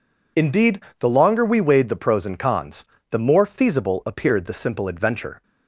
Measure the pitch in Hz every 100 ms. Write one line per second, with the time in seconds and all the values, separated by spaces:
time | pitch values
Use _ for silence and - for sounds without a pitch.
0 | _ _ _ - 151 175 233 196 - _
1 | 123 123 170 226 226 226 151 139 117 104
2 | - 107 101 90 131 101 71 - _ _
3 | _ 110 117 170 202 - 254 135 95 92
4 | - - 147 107 85 - 123 113 98 85
5 | 107 117 - - _ _